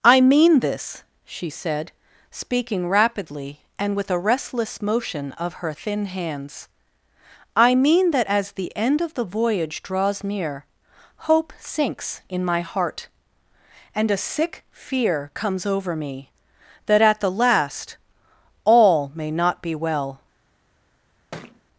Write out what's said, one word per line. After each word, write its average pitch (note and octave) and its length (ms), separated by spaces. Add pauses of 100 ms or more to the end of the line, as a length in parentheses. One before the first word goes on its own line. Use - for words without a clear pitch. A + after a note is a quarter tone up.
"I B3+ 160
mean C#4+ 420
this," - 420 (200)
she - 280
said, D#3 400 (400)
speaking A3 580
rapidly, E3+ 720 (160)
and G3+ 180
with G3 140
a F3+ 80
restless A3+ 640
motion G3+ 520
of F3 280
her D#3+ 120
thin G#3 340
hands; D#3+ 640 (840)
"I A#3+ 200
mean D#4+ 340
that C#4 180
as G3+ 260
the - 240
end C4+ 240
of E4 140
the A#3+ 100
voyage G3 580
draws G3 400
near, F3 420 (640)
hope D#4+ 320
sinks - 720
in F#3 160
my F3 160
heart; - 480 (840)
and A3 160
a G3+ 80
sick - 540
fear F3+ 600
comes F#3+ 320
over F#3+ 320
me C#3 340 (540)
that G#3 160
at G#3+ 180
the F#3+ 120
last G3 680 (680)
all F#3 500
may D#3 180
not E3+ 300
be E3 140
well. D3 460 (1600)